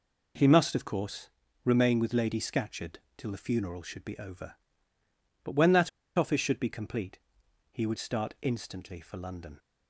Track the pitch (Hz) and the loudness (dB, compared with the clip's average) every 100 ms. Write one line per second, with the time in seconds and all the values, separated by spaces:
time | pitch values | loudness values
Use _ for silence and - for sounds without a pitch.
0 | _ _ _ - 139 160 - 131 - 98 | _ _ _ 4 8 8 6 -4 -4 -6
1 | 101 - - _ _ _ 120 123 123 117 | -6 -10 -18 _ _ _ 2 4 4 2
2 | 113 120 113 110 - 139 107 - 85 - | 2 0 0 -2 -2 -4 -4 -10 -12 -12
3 | _ - 110 98 - 117 95 87 - - | _ -12 -10 -8 -2 -2 -2 -8 -10 -12
4 | 107 104 101 90 - - _ _ _ _ | -12 -10 -12 -12 -14 -16 _ _ _ _
5 | _ _ _ _ - 143 165 180 170 _ | _ _ _ _ -4 4 6 6 2 _
6 | _ - 151 147 - 131 120 - 104 120 | _ -2 0 0 0 0 -2 -4 -6 -6
7 | 95 - _ _ _ _ _ - 110 110 | -6 -12 _ _ _ _ _ -4 -4 -4
8 | - 117 107 - - 117 - 95 - 87 | -4 -4 -4 -4 -4 -4 -6 -12 -12 -14
9 | - 92 92 90 82 73 _ _ | -12 -10 -8 -10 -12 -16 _ _